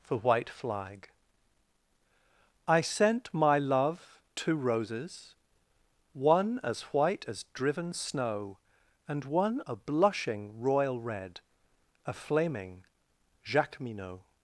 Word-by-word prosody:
For - - -1
White - - +3
Flag 100 -1 -8 1.6
I 165 0 +7
sent 220 +8 +2
my 155 -3 +6
love 140 +3 +1 0.3
two 165 - 0
roses, 115 -5 -3 0.8
one 180 - +4
As - - -3
white 150 +7 +2
as 110 -5 -8
driven 170 +6 -2
snow, 105 - -4 0.5
And 145 -2 -5
one 195 - +1
a - - -6
blushing 115 - 0
royal 135 -1 +2
red, 100 -6 -8 0.7
A - - -5
flaming 130 - -2 0.6
Jacqueminot. 95 -7 -2
135 Hz, 100 wpm, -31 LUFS, 105-160 Hz, 1.6 s, I